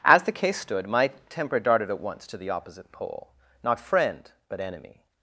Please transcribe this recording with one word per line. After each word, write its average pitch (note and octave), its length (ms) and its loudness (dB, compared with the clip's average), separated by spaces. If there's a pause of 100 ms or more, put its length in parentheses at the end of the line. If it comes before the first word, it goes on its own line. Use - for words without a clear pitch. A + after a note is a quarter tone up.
As F3 200 8
the - 80 -2
case F#3+ 280 -2
stood, F#2+ 280 -6
my A#2+ 200 2 (220)
temper C#3+ 300 -4
darted G#2+ 300 2
at G2 100 -4
once F#2+ 280 -10
to A2+ 100 -14
the F#2 120 -10
opposite F2+ 420 -8
pole; - 420 -12 (300)
not A#2+ 160 0
friend, C3+ 520 -2 (180)
but F#2 120 -8
enemy! D#2 420 -12 (200)